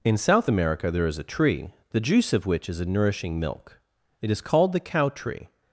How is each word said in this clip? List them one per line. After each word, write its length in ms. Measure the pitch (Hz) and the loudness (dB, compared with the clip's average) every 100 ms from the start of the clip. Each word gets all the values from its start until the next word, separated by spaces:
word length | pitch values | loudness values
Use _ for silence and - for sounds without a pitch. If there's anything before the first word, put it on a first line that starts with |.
In 140 | 117 107 | 2 2
South 320 | - 208 226 | 4 2 4
America 460 | 101 82 78 87 | 2 2 0 -2
there 140 | 85 82 | 0 0
is 120 | 76 | -2
a 60 | |
tree, 460 | - - 151 73 65 _ _ | -8 0 0 0 -8 _ _
the 80 | 113 | -4
juice 340 | 110 233 226 | 2 2 2
of 140 | 107 92 | -2 0
which 220 | 82 - | -2 -2
is 100 | 85 | -4
a 60 | |
nourishing 520 | 87 98 104 98 90 82 | -2 2 2 0 -4 -4
milk; 440 | 78 - - - _ _ _ _ | -4 -6 -16 -20 _ _ _ _
it 100 | 107 | -4
is 100 | 107 | -4
called 300 | - 156 185 | 2 2 4
the 80 | 180 | 0
Cow 300 | - 170 143 | -2 -2 -2
Tree. 400 | - 120 - - _ _ | -2 -10 -10 -16 _ _